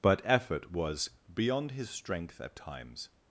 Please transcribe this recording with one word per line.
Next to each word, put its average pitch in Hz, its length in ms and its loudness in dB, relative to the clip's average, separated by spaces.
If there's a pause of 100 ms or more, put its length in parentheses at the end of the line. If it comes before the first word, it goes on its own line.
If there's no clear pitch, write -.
But 98 220 6
effort 113 480 2
was 78 400 -2 (200)
beyond 127 400 0
his 131 180 -6
strength - 520 -6
at - 140 -10
times. 62 540 -12 (200)